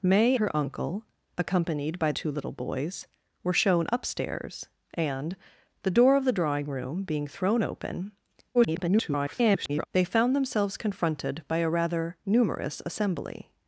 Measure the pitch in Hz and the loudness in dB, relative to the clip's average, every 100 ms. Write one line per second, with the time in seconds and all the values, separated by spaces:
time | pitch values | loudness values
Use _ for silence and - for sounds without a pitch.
0 | 185 196 233 254 214 151 135 135 131 190 | 4 4 4 4 2 0 -2 -2 -4 -4
1 | _ _ _ - 165 185 170 147 147 175 | _ _ _ -6 0 0 0 -2 -2 0
2 | 156 147 156 143 127 131 123 80 156 - | -2 0 -4 -4 -6 -6 -4 -2 -4 -8
3 | - _ _ _ 180 175 202 175 165 247 | -16 _ _ _ -2 0 2 2 2 -2
4 | - - - - - - - _ _ - | -4 -4 -4 -4 -8 -12 -16 _ _ -4
5 | 156 135 151 185 - _ _ _ 190 180 | -2 -2 -4 -8 -14 _ _ _ 0 6
6 | 254 277 262 190 156 143 147 135 123 175 | 6 6 2 0 0 0 -2 -4 -4 -6
7 | 190 151 147 - 185 233 180 - - 160 | -2 -2 -2 -2 0 2 0 -2 -6 -6
8 | 196 _ _ _ _ 247 226 160 170 202 | -8 _ _ _ _ 2 2 2 2 2
9 | - 143 143 - 233 196 - 147 - 185 | 2 -2 -2 2 4 4 0 -4 0 0
10 | 180 226 247 277 269 214 202 - 214 190 | 2 2 2 0 0 -2 -2 -2 -6 0
11 | 165 151 139 139 - 165 165 170 170 170 | -2 0 -4 -6 -4 0 0 0 0 -2
12 | 165 - - 226 208 - 85 - - - | -4 -6 0 2 2 0 -6 -6 -8 -2
13 | 202 175 50 50 - _ | -2 -2 -6 -10 -14 _